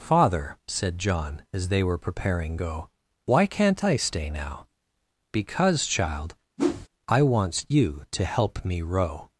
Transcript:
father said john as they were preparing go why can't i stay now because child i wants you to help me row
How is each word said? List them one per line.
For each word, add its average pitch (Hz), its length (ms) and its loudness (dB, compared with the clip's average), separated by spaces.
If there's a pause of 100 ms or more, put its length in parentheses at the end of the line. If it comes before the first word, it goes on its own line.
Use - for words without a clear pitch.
father 95 560 2 (100)
said 90 300 -4
john 82 460 -2 (100)
as 92 160 -4
they 98 140 2
were 90 140 0
preparing 85 600 -4
go 82 340 -6 (360)
why 151 200 4
can't 196 380 2
i 190 140 2
stay 78 320 -4
now 73 360 -8 (680)
because 170 540 0
child 78 500 -2 (720)
i 127 140 6
wants 110 460 2
you 95 440 2
to - 120 -2
help - 400 0
me 90 180 -2
row 82 580 -2